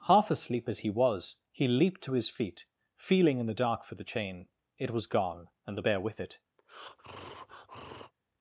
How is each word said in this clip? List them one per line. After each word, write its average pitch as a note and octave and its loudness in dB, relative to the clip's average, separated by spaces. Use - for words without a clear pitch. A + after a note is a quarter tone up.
Half G3+ 6
asleep A#2+ -2
as A2+ -4
he A2 0
was, G#2+ 0
he C#3 -2
leaped D3 2
to C3 -6
his B2 2
feet, - -4
feeling E3+ 4
in A#2+ -2
the A2 -2
dark A#2 0
for - -14
the G2 -12
chain. F#2+ -6
It B2+ -4
was A2+ -2
gone F2 -2
and G2+ -6
the G2+ -6
bear G2+ 2
with G#2 -4
it. - -10